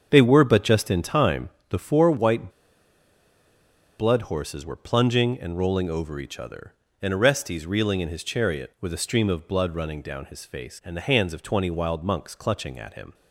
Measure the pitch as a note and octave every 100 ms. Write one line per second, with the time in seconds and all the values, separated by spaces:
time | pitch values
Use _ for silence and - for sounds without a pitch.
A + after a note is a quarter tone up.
0 | _ D3 A#2+ C#3+ C3 G#2+ - A2 - F#2
1 | - D3+ A#2 C2+ - _ _ F#2 - D3
2 | E3+ C#3+ A2+ A2+ F2+ _ _ _ _ _
3 | _ _ _ _ _ _ _ _ _ -
4 | A2 B2 F#2+ D#2 C#2+ D2 C#2 B1+ - A#2+
5 | B2 A#2+ A#2+ B2+ E2+ F2 F#2 F#2+ F#2 D#2+
6 | D#2 C#2+ C2 - A#1 G1+ - _ _ _
7 | G2 F#2+ B2+ C#3 - E2+ D#2+ G#2 G#2+ F#2+
8 | E2 D#2+ - B2 A2 D2+ B1+ _ F#2 E2
9 | - A#2+ G#2 E2+ - F#2+ F2+ E2 D#2 D2+
10 | D2 C2+ C2+ - - C#2+ D#2+ - F#2 E2+
11 | - B2+ F2+ D#2+ - G#2 F#2 E2 E2 E2
12 | F2 F2 - - - G#2 - B1+ G#1+ -
13 | G1+ _ _